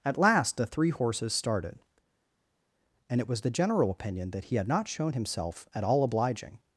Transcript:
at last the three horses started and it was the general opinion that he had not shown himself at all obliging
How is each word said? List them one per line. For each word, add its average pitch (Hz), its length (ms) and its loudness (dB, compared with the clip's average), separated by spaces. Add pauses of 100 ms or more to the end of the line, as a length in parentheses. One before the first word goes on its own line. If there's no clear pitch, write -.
at 139 140 -2
last 190 400 4
the 127 80 0
three 156 240 0
horses 117 440 -2
started 98 460 -2 (1300)
and 123 120 2
it 113 80 -4
was 120 140 -2
the - 100 0
general 175 400 2
opinion 92 400 -4
that 95 140 -6
he - 100 -2
had 98 120 0
not 190 200 0
shown 156 260 -2
himself 101 640 -4
at 107 80 -2
all 127 200 4
obliging 117 560 -2 (180)